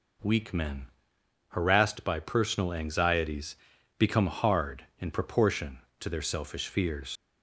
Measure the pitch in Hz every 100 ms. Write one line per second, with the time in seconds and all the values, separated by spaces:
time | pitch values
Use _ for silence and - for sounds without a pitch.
0 | _ _ 101 113 107 90 76 69 64 _
1 | _ _ _ _ _ 90 87 98 107 -
2 | - 80 - 117 107 - 90 85 80 82
3 | 87 85 78 76 73 - - _ _ _
4 | 107 117 92 - 110 92 71 67 - _
5 | 90 - - - 104 - 73 67 _ _
6 | - 82 - 80 73 85 - - 87 73
7 | 65 - _ _